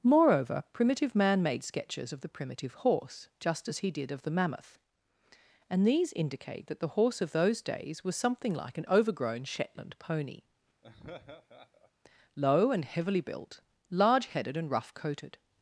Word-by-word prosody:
Moreover, 300 +6 +6
primitive 260 +2 +2
man 195 -2 +5
made 155 - -1
sketches - - -6
of - - -10
the - - -9
primitive - - -9
horse, - - 0
just 165 -1 -2
as - - -4
he 195 - -2
did 145 -4 -6
of 140 -1 -8
the 155 - -4
mammoth, 175 -4 -2 0.9
and 185 +2 +3
these 310 +9 +4
indicate 145 -5 -6
that 155 - -8
the 165 -3 -5
horse 230 +1 +3
of 175 -6 -2
those 195 +8 +2
days 155 -7 -7
was 185 -2 -3
something 245 -3 0
like 125 -5 -8
an 160 - -5
overgrown 150 - +2
Shetland 135 - -7
pony, 155 -4 -5 1.9
low 145 - +4
and 180 - 0
heavily 175 +6 -1
built, - - -12 0.3
large 225 +8 +5
headed - - -5
and 165 -2 -3
rough 115 -3 -2
coated. 145 -2 -8
180 Hz, 160 wpm, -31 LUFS, 150-225 Hz, 1.9 s, Moreover